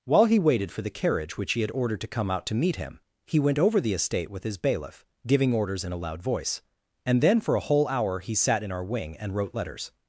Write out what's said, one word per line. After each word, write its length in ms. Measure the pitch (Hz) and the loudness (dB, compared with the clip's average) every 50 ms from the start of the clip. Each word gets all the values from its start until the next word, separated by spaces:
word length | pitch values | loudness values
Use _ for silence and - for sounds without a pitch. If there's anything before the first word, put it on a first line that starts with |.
| _ | _
While 200 | 123 139 180 233 | 4 6 6 6
he 140 | 214 226 214 | 6 6 6
waited 320 | 165 156 131 104 98 87 | 6 4 4 4 0 -2
for 100 | - - | -4 -6
the 80 | 98 104 | -6 -6
carriage 480 | - - - 175 113 85 78 80 - | -6 -2 0 0 0 0 -2 -4 -6
which 160 | - 101 - - | -6 -4 -2 0
he 80 | 117 | -2
had 80 | 107 - | -2 -2
ordered 300 | - 131 123 117 110 101 | -2 -2 -2 -2 -2 -4
to 60 | - | -6
come 240 | - - 117 104 95 | -6 -4 -2 0 0
out 160 | 92 92 - | -2 -2 -2
to 80 | - 107 | -2 -2
meet 220 | 113 151 185 - | 0 0 0 -2
him 220 | 90 78 67 - - _ _ _ _ _ | -2 -6 -8 -10 -16 _ _ _ _ _
he 120 | - - 151 | 0 0 2
went 200 | 139 143 139 143 | 2 2 2 4
over 200 | 160 214 214 208 | 2 4 4 2
the 140 | 131 110 98 | 2 2 0
estate 380 | 87 - - 113 92 80 - | 0 -2 -2 -2 -2 -4 -4
with 120 | 101 92 - | -8 -6 -6
his 140 | 110 104 | -6 -6
bailiff, 480 | - - 139 120 82 71 65 - - _ _ _ _ _ | -2 0 0 0 0 -4 -8 -14 -18 _ _ _ _ _
giving 260 | 117 139 131 135 127 120 | 0 2 4 4 2 2
orders 300 | 113 104 92 98 95 - | 2 0 0 -2 -4 -4
in 80 | 90 | -6
a 120 | 90 87 | -6 -4
loud 200 | 85 82 80 85 | -4 -6 -6 -6
voice, 400 | 87 131 120 85 71 - - - _ _ _ _ _ _ _ _ _ | -4 -4 -4 -2 -4 -6 -8 -10 _ _ _ _ _ _ _ _ _
and 160 | 127 123 123 | 0 2 4
then 220 | 139 175 226 226 | 4 4 4 2
for 120 | - - 127 | 2 0 0
a 140 | 101 - - | 0 2 2
whole 180 | 147 147 147 | 2 2 2
hour 340 | 127 135 127 110 98 92 92 | 0 0 -2 -2 -2 -2 -4
he 140 | 90 - 110 | -4 -4 -4
sat 300 | - - 131 120 104 104 | -2 0 0 0 0 -2
in 80 | 98 | -4
our 100 | 92 90 | -6 -6
wing 360 | 92 95 120 117 82 78 80 - | -4 -4 -4 -4 -6 -8 -10 -8
and 180 | 107 101 95 | -8 -4 -2
wrote 180 | 104 101 92 - | -2 -4 -4 -4
letters. 380 | 117 92 80 62 - - - _ _ _ | -6 -6 -6 -8 -12 -14 -14 _ _ _